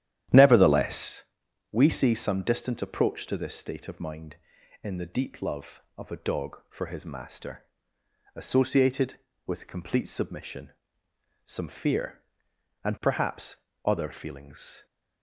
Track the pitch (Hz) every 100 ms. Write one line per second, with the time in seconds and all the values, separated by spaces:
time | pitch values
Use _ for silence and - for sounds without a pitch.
0 | _ _ _ 131 135 117 87 73 - -
1 | - - - _ _ _ _ 107 151 -
2 | 127 113 - 95 92 117 - 117 98 -
3 | 117 - - 92 80 - - 80 - 90
4 | 82 78 78 - _ _ _ - 104 90
5 | 87 123 131 - 92 73 - - _ -
6 | 98 85 - 78 69 - _ - 85 85
7 | 80 67 62 - 71 67 _ _ _ _
8 | _ _ _ - - 131 131 139 131 -
9 | 131 - _ _ - 87 - 90 - 131
10 | - - 92 82 - - 73 _ _ _
11 | _ _ _ _ - - 82 - 147 107
12 | 58 - _ _ _ _ _ _ 104 107
13 | 135 - 113 - - - _ _ - 95
14 | 76 - 78 69 71 71 - - _ _
15 | _ _